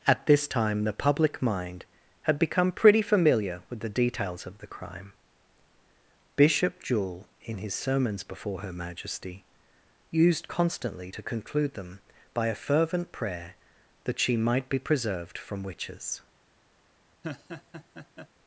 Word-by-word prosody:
At - - +4
this 145 -1 +6
time 110 -5 0
the 105 0 0
public 145 +6 +2
mind 90 -7 -2 0.4
had 155 -1 +2
become 180 +2 +3
pretty 215 +2 +8
familiar 125 - +3
with 120 -4 -9
the 110 -2 -6
details 120 -9 -1
of 90 +2 -12
the 105 0 -15
crime. 100 0 -12 1.2
Bishop 160 +5 +5
Jewell, 95 -5 -2
in 115 -4 -7
his 100 0 -4
sermons 130 -7 -1
before 100 -1 -7
her 100 -3 -7
majesty, 90 +2 -8 0.6
used 165 0 +3
constantly 120 - -2
to 95 - -10
conclude 140 +5 -2
them 95 -1 -11 0.3
by 115 -1 0
a 110 - -1
fervent 165 - 0
prayer 90 -5 -6 0.5
that - - -4
she 120 -2 +3
might 120 +4 +1
be 135 - 0
preserved 105 - -2
from 100 -2 -8
witches. 95 -2 -7
115 Hz, 130 wpm, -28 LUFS, 95-145 Hz, 1.2 s, pretty